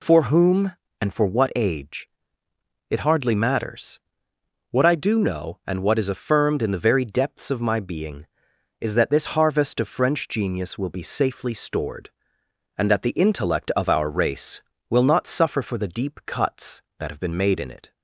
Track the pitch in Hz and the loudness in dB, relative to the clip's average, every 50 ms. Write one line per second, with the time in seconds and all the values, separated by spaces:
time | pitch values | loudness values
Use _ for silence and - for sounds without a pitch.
0 | - - 165 165 143 110 143 170 175 180 185 196 202 190 - _ _ _ _ _ | 6 6 6 6 6 4 4 4 6 4 4 2 0 -2 -4 _ _ _ _ _
1 | 107 101 - - 107 95 92 120 135 - - 123 113 95 80 73 71 - - - | -4 -4 0 0 0 2 4 2 0 2 2 0 0 0 0 -2 -8 -10 -14 -14
2 | - _ _ _ _ _ _ _ _ _ _ _ _ _ _ _ _ _ - 110 | -14 _ _ _ _ _ _ _ _ _ _ _ _ _ _ _ _ _ -4 -2
3 | - 147 160 156 127 120 113 104 110 123 135 123 - - - - - - - - | 0 0 0 2 2 0 0 2 2 0 0 -2 -4 -6 -10 -8 -8 -8 -8 -10
4 | _ _ _ _ _ _ _ _ _ _ _ _ _ _ - 127 143 170 175 156 | _ _ _ _ _ _ _ _ _ _ _ _ _ _ 0 2 4 4 2 2
5 | - 202 226 226 208 113 82 76 - 82 87 _ _ - 92 95 92 101 110 110 | 0 0 2 2 0 0 -2 -4 -8 -10 -10 _ _ -4 -4 0 2 2 2 2
6 | 101 95 95 - - - 156 151 147 147 151 139 117 98 98 87 85 110 127 131 | 0 -2 -4 -6 0 0 2 2 4 2 0 0 0 -2 -2 2 2 2 2 2
7 | 127 107 - 123 135 - _ - - - 139 117 117 117 113 113 98 90 85 78 | 0 0 0 -2 -2 -2 _ -10 -6 -4 -4 -2 -2 -2 -2 -2 -4 -6 -8 -6
8 | 78 76 73 71 76 _ _ _ _ _ _ _ _ _ _ _ - 110 104 117 | -6 -8 -8 -12 -14 _ _ _ _ _ _ _ _ _ _ _ -4 0 2 2
9 | 117 - 143 151 - - - 156 156 156 139 147 147 - - - 113 - - - | 2 4 2 0 0 0 0 2 2 2 2 0 0 0 -2 -4 -4 -4 -2 -2
10 | 127 127 147 - - _ - 110 101 95 92 92 92 87 - - 98 87 - 92 | 0 0 0 -2 -4 _ -4 -2 -2 -2 -2 -4 -4 -6 -4 -4 -6 -4 -4 -6
11 | 82 - - - 139 135 - - - 123 113 - - - - 87 76 69 - - | -6 -4 0 0 0 0 0 -4 -8 -6 -6 -6 -8 -4 -4 -4 -4 -4 -8 -12
12 | - - _ _ _ _ _ _ _ _ _ _ _ _ _ - 101 101 107 98 | -16 -18 _ _ _ _ _ _ _ _ _ _ _ _ _ -2 2 2 2 2
13 | - 120 - - - 214 202 - 110 87 80 78 _ - - 98 95 92 80 78 | 0 -2 0 2 2 2 2 0 0 0 -2 -2 _ -2 -2 0 2 2 2 2
14 | 76 76 73 87 85 76 69 - - - - - _ _ _ _ _ _ 113 123 | 0 -2 0 0 0 0 -2 -4 -8 -8 -8 -12 _ _ _ _ _ _ 2 2
15 | 127 135 156 180 - - - - 165 156 - 139 120 - 123 104 104 90 - 113 | 4 4 2 2 0 -2 0 0 0 0 0 -6 -4 -4 -4 -4 -4 -4 -4 -6
16 | 131 147 _ - _ - - 131 107 - _ - - - - - _ _ _ _ | -6 -6 _ -12 _ -10 -2 -2 -2 -2 _ -6 -6 -6 -6 -10 _ _ _ _
17 | 78 73 76 73 90 85 82 87 98 101 95 82 73 64 60 - - - _ _ | -10 -10 -6 -6 -4 -4 -2 0 0 0 0 0 -4 -10 -12 -16 -20 -20 _ _